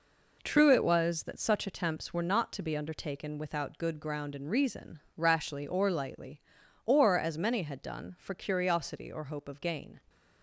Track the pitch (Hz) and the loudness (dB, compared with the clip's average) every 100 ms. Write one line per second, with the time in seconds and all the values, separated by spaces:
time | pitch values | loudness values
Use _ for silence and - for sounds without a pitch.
0 | _ _ _ _ - 302 302 262 85 170 | _ _ _ _ 0 6 8 8 6 4
1 | 165 165 - - - 208 - - 170 160 | 2 -2 -6 -4 0 0 0 -2 -2 -2
2 | - 175 170 208 - - 160 151 147 156 | -4 -2 0 0 -2 -6 -4 -4 -4 -6
3 | 160 143 151 151 147 151 139 - 165 156 | -6 -6 -8 -6 -6 -4 -6 -4 -4 -4
4 | 151 151 147 143 143 240 269 - - 151 | -6 -4 -6 -8 -2 0 0 -2 -12 -16
5 | _ - 165 160 - 143 147 185 202 165 | _ 0 4 4 0 -6 -2 0 2 0
6 | 135 - - 151 _ _ _ _ - 285 | -4 -8 -14 -14 _ _ _ _ 4 6
7 | 226 180 165 156 202 247 151 139 131 117 | 6 4 0 0 0 0 -2 -6 -8 -8
8 | 170 180 - 185 - 185 180 170 - - | -10 -12 -10 -8 -2 0 2 0 -2 -10
9 | 120 147 139 147 143 139 170 160 - - | -8 -8 -6 -8 -8 -6 -4 -4 -8 -18
10 | _ _ _ _ | _ _ _ _